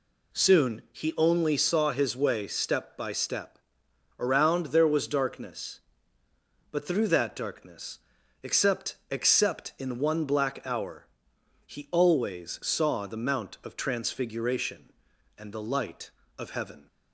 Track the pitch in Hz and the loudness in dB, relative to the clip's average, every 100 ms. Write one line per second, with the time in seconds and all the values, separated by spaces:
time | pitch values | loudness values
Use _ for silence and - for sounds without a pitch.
0 | _ _ _ - - 180 131 110 - - | _ _ _ -2 6 6 6 -2 -12 -6
1 | 156 156 160 170 160 143 - 160 151 127 | -4 2 4 4 2 2 2 2 0 0
2 | 135 120 139 113 101 - - 139 - - | 0 2 0 0 -4 -6 -2 -2 -4 -10
3 | 110 101 - 117 85 _ _ _ _ _ | -6 -4 -4 -6 -8 _ _ _ _ _
4 | _ - 123 135 156 175 151 156 160 147 | _ -6 2 4 4 2 2 4 4 2
5 | 117 139 131 - 104 - - - _ _ | 0 0 0 -4 -14 -12 -14 -16 _ _
6 | _ _ _ _ _ _ _ 147 - 180 | _ _ _ _ _ _ _ -6 -2 0
7 | 214 156 113 - 110 - 92 85 - - | 4 2 2 -4 -8 -8 -20 -16 -14 -14
8 | _ _ _ _ 131 - 202 190 - - | _ _ _ _ -4 2 2 2 -4 -12
9 | _ 135 - - 208 147 - - 131 123 | _ 0 2 4 2 -2 -12 -8 -6 0
10 | 147 165 143 143 139 - 131 120 95 80 | 0 0 2 2 2 -2 -4 -4 -4 -8
11 | _ _ _ _ _ _ _ - - 170 | _ _ _ _ _ _ _ -14 -2 4
12 | 180 151 110 90 85 - - - 156 120 | 6 6 2 -4 -10 -8 -6 0 0 0
13 | 98 110 123 135 98 - - - - 120 | -4 -4 -2 -2 -4 -12 -12 -6 -4 -2
14 | 113 - 120 110 117 127 - 92 - _ | -4 -4 -6 -2 -2 -2 -4 -8 -20 _
15 | _ _ _ - 107 110 107 139 101 - | _ _ _ -16 -10 -8 -2 -2 -4 -10
16 | - _ _ - 120 127 95 82 - _ | -18 _ _ -12 -8 -6 -6 -10 -20 _
17 | _ | _